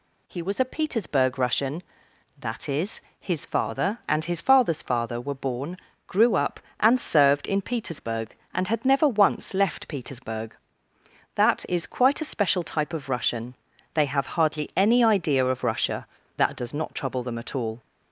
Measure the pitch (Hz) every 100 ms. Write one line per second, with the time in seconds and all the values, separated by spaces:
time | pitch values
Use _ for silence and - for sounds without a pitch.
0 | _ _ _ 185 170 202 254 - 302 233
1 | - 139 131 127 123 - 139 156 - _
2 | _ _ _ _ 120 113 - 139 196 -
3 | _ _ - 165 - 139 110 113 165 233
4 | - 156 156 170 - 262 202 160 - 120
5 | 117 120 131 139 135 120 147 180 _ _
6 | - 185 240 175 143 - _ _ 220 254
7 | - 156 139 143 - 196 - 240 - 160
8 | 113 113 113 - _ - 185 226 254 269
9 | 294 208 180 120 - 190 190 - - 139
10 | - 127 - 110 113 - _ _ _ _
11 | _ - _ - - - - 175 - -
12 | 254 294 302 - 190 185 165 - 151 156
13 | 139 123 - 117 120 127 _ _ _ -
14 | 143 139 - - 156 - 151 - 208 247
15 | 233 202 160 135 127 131 120 113 - 113
16 | - _ _ - 139 139 120 147 123 -
17 | 131 127 123 117 117 135 113 117 _ _
18 | _